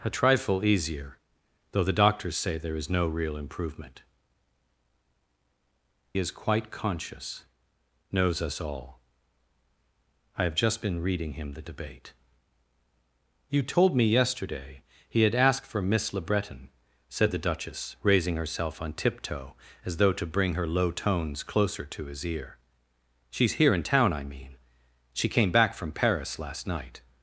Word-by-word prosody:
"A - - -1
trifle 120 -7 +3
easier, 80 -9 0 0.5
though 100 -2 +2
the 95 - +1
doctors 105 +2 +3
say 90 -5 -1
there 80 0 -5
is 80 +2 -6
no 90 -2 +2
real 80 -1 -2
improvement. 75 +2 -9 2.1
Is 95 -3 0
quite 110 0 -1
conscious 95 -7 -6 0.7
knows 90 -4 +2
us 80 -3 -3
all. 70 -6 -8 1.3
I - - +1
have 85 -3 -2
just 110 +6 +2
been 90 -6 -2
reading 85 -4 -2
him 75 -3 -8
the 80 +3 -13
debate." 75 - -12 1.4
"You 140 0 +2
told 175 +3 +4
me 115 -2 +5
yesterday 95 - 0 0.3
he 115 - +3
had 110 +1 +4
asked 135 +1 +4
for 110 -7 -3
Miss 110 +2 +1
Le 100 - -2
Breton," 85 -8 -3 0.4
said - - +2
the - - -3
Duchess, - - -4
raising 90 -4 +4
herself 80 0 -4
on 80 -1 -5
tiptoe 70 -3 -4 0.3
as 90 -2 -4
though 100 -2 +5
to 85 - -5
bring 90 0 0
her 85 -2 -2
low 90 +1 +1
tones 85 -7 -1
closer 105 -3 0
to 75 - -9
his 70 +2 -8
ear. 80 -6 -6 0.7
"She's - - +2
here - - +6
in - - 0
town, - - +4
I 75 -2 -5
mean. 65 -1 -13 0.6
She - - +1
came 105 -6 +3
back 115 0 +6
from 80 -4 -6
Paris - - 0
last - - -7
night." - - -6
85 Hz, 150 wpm, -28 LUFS, 80-105 Hz, 2.1 s, here